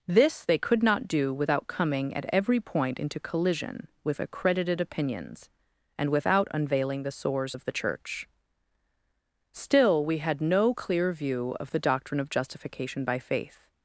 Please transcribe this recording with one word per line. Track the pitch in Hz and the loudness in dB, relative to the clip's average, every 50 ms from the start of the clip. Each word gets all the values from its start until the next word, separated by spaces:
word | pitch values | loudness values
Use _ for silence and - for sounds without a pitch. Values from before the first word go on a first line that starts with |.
| _ | _
This | - 175 214 277 311 - - - | 6 6 6 6 6 2 -2 0
they | - 165 | 0 2
could | 151 - - 240 220 226 | 2 2 0 2 4 4
not | 226 208 - - | 4 2 2 0
do | 185 - 151 139 135 131 | 0 0 2 2 0 0
without | 139 147 147 147 - - | -2 0 0 0 0 -2
coming | - - - 175 151 143 135 135 139 - | -6 -2 0 0 0 2 0 -2 -2 -4
at | - - - - | -6 -4 0 0
every | 190 196 - 247 240 | 0 2 2 0 0
point | - - - 156 131 131 127 | -2 -2 -2 0 0 0 -2
into | - 147 147 - 151 | -4 -6 -6 -6 -8
collision | - - - 165 175 185 170 - - - - - - _ _ _ _ | -8 -4 -4 0 0 0 -2 -2 -6 -8 -8 -12 -14 _ _ _ _
with | 151 143 - | -4 -4 -4
accredited | - - - - - 185 180 185 180 175 175 165 | -6 -8 -8 0 0 2 2 2 0 -2 -2 -2
opinions, | 180 _ - - 147 135 117 92 71 57 58 - - _ _ _ _ _ _ _ _ _ _ - | -4 _ -4 -4 -4 -2 -4 -6 -10 -12 -16 -18 -20 _ _ _ _ _ _ _ _ _ _ -4
and | 147 143 | -2 0
without | 147 147 - 185 190 196 196 - | 0 0 2 2 2 2 2 0
unveiling | - 151 151 135 139 135 135 135 139 139 | -2 -4 0 0 0 0 0 -2 -4 -6
the | 135 139 | -6 -8
sores | - - - 139 135 135 131 131 - | -10 -4 -4 -2 -2 -2 -4 -6 -8
of | 127 _ | -6 _
the | - | -6
Church. | - - - 101 71 - _ - - - - _ _ _ _ _ _ _ _ _ _ _ _ _ _ _ _ _ _ _ _ _ _ _ _ _ | -6 -2 -4 -4 -4 -4 _ -12 -12 -12 -12 _ _ _ _ _ _ _ _ _ _ _ _ _ _ _ _ _ _ _ _ _ _ _ _ _
Still | _ - - - - 277 254 214 170 151 147 | _ -18 -2 4 6 6 8 6 4 4 2
we | 156 165 | 0 0
had | 156 151 165 151 139 | 0 0 -2 -2 0
no | 156 160 180 196 214 240 240 | 0 2 4 4 4 2 0
clear | - - - 185 170 175 185 175 | -2 -4 -2 0 0 0 0 -2
view | 151 147 139 131 123 120 127 - - | -2 -4 -2 -2 -2 -2 -4 -4 -6
of | - - | -8 -4
the | - 156 | -4 0
doctrine | - 147 131 131 _ - 151 143 | 2 2 2 2 _ -4 -4 -4
of | 139 143 | -2 0
justification | - 135 131 - - - - 147 - - 131 127 - 143 131 | -2 -2 -2 -2 -10 -12 -12 -12 -8 -6 -8 -6 -4 -4 -2
by | 123 123 127 | -2 -2 -4
faith. | - - 139 113 - - - _ _ _ _ _ | -2 -2 -4 -4 -4 -6 -16 _ _ _ _ _